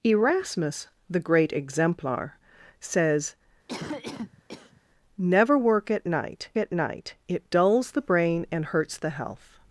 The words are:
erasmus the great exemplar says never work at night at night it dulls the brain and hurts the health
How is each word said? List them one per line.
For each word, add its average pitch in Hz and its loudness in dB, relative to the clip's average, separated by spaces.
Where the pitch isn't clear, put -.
erasmus 220 0
the 175 0
great 160 2
exemplar 143 -2
says 156 0
never 202 4
work 226 2
at 214 -2
night - -4
at 214 -2
night - -4
it - -6
dulls 202 2
the 285 -2
brain 170 0
and 160 -4
hurts - -2
the 156 -6
health 110 -12